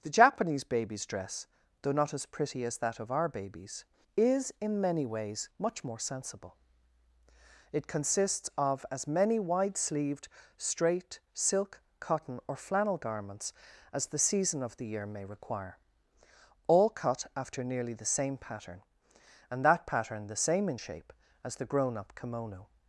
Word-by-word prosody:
The 155 - -7
Japanese 165 - +7
baby's 110 -4 -2
dress, 95 0 -5 0.4
though 140 - +2
not 150 +1 +2
as 140 -1 -4
pretty 140 -4 -4
as 120 0 -3
that 115 -1 -2
of 110 - -8
our 165 +2 +2
babies, 100 -4 -10 0.3
is 255 +4 +4
in 210 -1 -1
many 170 -6 +2
ways 110 -2 -5
much 220 +4 -2
more 115 -5 -7
sensible. 130 +2 -6 1.2
It 150 0 -2
consists 190 +6 +2
of 135 -1 +1
as 135 0 -5
many 195 +9 +4
wide 195 +1 +1
sleeved, 145 -1 0 0.3
straight, 175 +2 0 0.2
silk, 195 0 +2 0.2
cotton, 155 -7 -2
or - - -4
flannel 195 +6 +1
garments 105 -5 -6 0.4
as - - 0
the 150 - -5
season 180 -5 +4
of 120 - -7
the 125 - -7
year 110 -1 -5
may 100 -1 -10
require, 100 -1 -8 0.9
all 185 +7 +9
cut 125 - -1
after 130 0 -5
nearly 125 -1 -3
the 110 -1 -14
same 135 +3 +2
pattern, 100 -6 -12 0.7
and 125 +1 -4
that 165 +3 +7
pattern 110 -2 -2
the 110 +1 -10
same 170 - +3
in 155 -9 -3
shape 105 - -11 0.3
as - - -7
the - - -5
grown 130 -5 +1
up 100 - -12
kimono. 115 -5 -8
135 Hz, 155 wpm, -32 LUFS, 110-170 Hz, 1.2 s, all